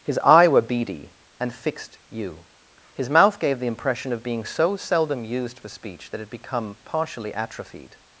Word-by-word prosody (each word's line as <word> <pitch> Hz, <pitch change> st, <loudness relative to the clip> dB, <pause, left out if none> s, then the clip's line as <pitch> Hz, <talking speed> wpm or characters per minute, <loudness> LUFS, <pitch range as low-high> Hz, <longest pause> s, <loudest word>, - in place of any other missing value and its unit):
His 145 Hz, -, -2 dB
eye 170 Hz, +3 st, +10 dB
were 150 Hz, -, +6 dB
beady, 115 Hz, -11 st, -5 dB, 0.3 s
and -, -, -4 dB
fixed -, -, -8 dB
you; -, -, -10 dB, 0.5 s
his 130 Hz, -1 st, -5 dB
mouth 200 Hz, +7 st, +6 dB
gave 135 Hz, -3 st, 0 dB
the 125 Hz, -, -4 dB
impression 125 Hz, +2 st, -3 dB
of 115 Hz, -1 st, -5 dB
being 120 Hz, -2 st, -5 dB
so 170 Hz, -, 0 dB
seldom 160 Hz, -9 st, -1 dB
used 125 Hz, +2 st, -6 dB
for 105 Hz, -, -14 dB
speech 100 Hz, -4 st, -13 dB
that -, -, -8 dB
it -, -, -9 dB
had 105 Hz, -, -17 dB
become 115 Hz, -3 st, -7 dB
partially 160 Hz, -9 st, -5 dB
atrophied. 110 Hz, +2 st, -10 dB
125 Hz, 185 wpm, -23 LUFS, 115-150 Hz, 0.5 s, eye